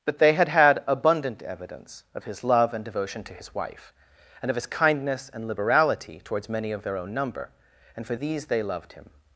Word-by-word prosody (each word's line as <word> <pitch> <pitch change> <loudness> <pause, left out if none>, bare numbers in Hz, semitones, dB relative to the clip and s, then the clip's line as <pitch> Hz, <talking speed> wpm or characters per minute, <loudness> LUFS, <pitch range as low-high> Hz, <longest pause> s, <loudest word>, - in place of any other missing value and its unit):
But 150 0 -3
they 155 0 +8
had 175 +3 +4
had 150 -4 +7
abundant 135 -2 +1
evidence 90 0 -13
of - - -9
his - - -11
love 120 -2 +4
and 110 -1 -6
devotion 100 -3 -6
to - - -14
his - - -16
wife, - - -9 0.5
and 125 - -5
of 130 - 0
his 120 - -4
kindness 140 -4 +1
and 115 0 -9
liberality 110 -2 +1
towards 105 0 -6
many 110 -1 -4
of 105 -1 -7
their 95 - -4
own 95 +3 -8
number, 125 - -5 0.5
and 115 0 -10
for 120 - -3
these 150 +4 -5
they 115 - 0
loved 100 - -7
him. - - -21
120 Hz, 205 wpm, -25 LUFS, 110-145 Hz, 0.5 s, they